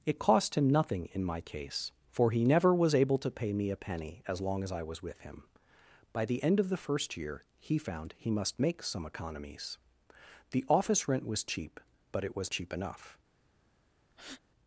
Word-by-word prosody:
It 150 - 0
cost 200 -1 +5
him 145 -3 +5
nothing 135 - +2
in 95 - -2
my 85 -2 -3
case, 70 -4 -6 0.2
for 120 -2 +4
he 115 0 +2
never 170 +8 +7
was 170 -4 +5
able 135 0 +5
to 130 -1 -3
pay 105 -4 -4
me 100 0 0
a 100 - -2
penny 85 -4 -8
as 95 -1 -3
long 95 0 -2
as 95 -1 -5
I 85 - -4
was 80 +1 -9
with - - -10
him. - - -15 0.7
By 110 -1 -1
the 125 +2 -2
end 180 +8 +5
of 200 -3 +3
the 190 - +1
first 145 -2 -2
year 75 -2 -7 0.2
he 155 - -1
found 80 - -8
he 115 - -5
must 105 0 0
make 165 +6 +1
some 85 -6 -4
economies. 75 -2 -9 0.7
The 130 +1 +1
office 195 +6 +5
rent 130 -2 0
was 110 -2 -1
cheap, - - -6 0.3
but - - -2
it - - -5
was - - -4
cheap - - -4
enough. - - -8
115 Hz, 195 wpm, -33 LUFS, -, 0.7 s, never